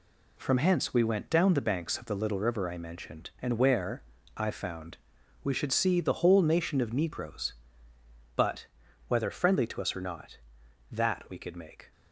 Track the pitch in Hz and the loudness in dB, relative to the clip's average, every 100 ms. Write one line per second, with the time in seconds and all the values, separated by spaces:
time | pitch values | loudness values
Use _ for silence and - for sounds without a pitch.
0 | _ _ _ _ - 131 160 160 - 123 | _ _ _ _ 0 2 4 2 2 2
1 | 113 110 - 160 190 151 110 92 87 - | 2 0 2 4 4 4 2 -2 -4 -8
2 | - 101 107 98 110 113 90 87 85 85 | -4 -2 0 0 0 0 -4 -4 -8 -10
3 | - 82 - - 127 113 135 117 90 127 | -12 -12 -14 -8 -4 2 2 2 -2 -8
4 | - - - - 107 - 95 82 80 - | -12 -20 -20 -4 -4 -4 -8 -8 -12 -16
5 | _ _ _ - 143 135 139 - 185 175 | _ _ _ -8 -4 -2 -2 0 2 2
6 | 160 127 175 196 156 170 - 139 113 120 | 0 2 6 6 6 2 2 0 0 0
7 | 160 - 78 - - - - - - - | -2 -4 -10 -8 -10 -10 -20 -20 -20 -20
8 | - - - - 107 - - _ - _ | -20 -20 -6 0 0 -2 -16 _ -20 _
9 | - 120 107 - 185 185 117 - 92 95 | -2 0 0 2 2 4 0 -2 -4 -4
10 | 92 82 - - - - - _ - 110 | -6 -8 -12 -20 -20 -20 -20 _ -10 0
11 | 113 98 - 90 90 82 80 - - _ | 0 0 -8 -10 -8 -10 -14 -18 -20 _
12 | _ | _